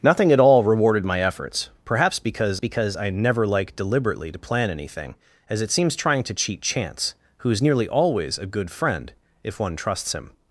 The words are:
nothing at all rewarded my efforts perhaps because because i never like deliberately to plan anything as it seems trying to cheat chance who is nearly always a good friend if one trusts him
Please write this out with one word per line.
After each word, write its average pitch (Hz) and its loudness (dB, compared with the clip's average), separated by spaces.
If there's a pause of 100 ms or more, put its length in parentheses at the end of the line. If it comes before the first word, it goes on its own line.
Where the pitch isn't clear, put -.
nothing 170 6
at 135 8
all 131 8
rewarded 107 4
my 92 0
efforts - -4 (160)
perhaps 151 0
because 101 -2
because 107 -4
i 101 -4
never 113 0
like 98 -2
deliberately 101 -2
to - -14
plan 120 -2
anything 73 -8 (340)
as 110 -2
it 107 -6
seems 175 0
trying 139 -2
to 101 -6
cheat - -6
chance - -6 (240)
who 123 0
is 107 2
nearly 135 2
always 120 0
a 90 -8
good 95 -6
friend 90 -4 (300)
if - -8
one 90 -2
trusts - -6
him - -10 (200)